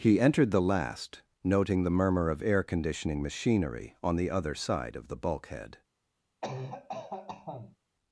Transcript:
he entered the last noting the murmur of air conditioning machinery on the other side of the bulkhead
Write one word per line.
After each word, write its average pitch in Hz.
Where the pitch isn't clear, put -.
he 104
entered 135
the 95
last 90
noting 95
the 87
murmur 90
of 78
air 98
conditioning 78
machinery 71
on 87
the 87
other 78
side 64
of 60
the 71
bulkhead 67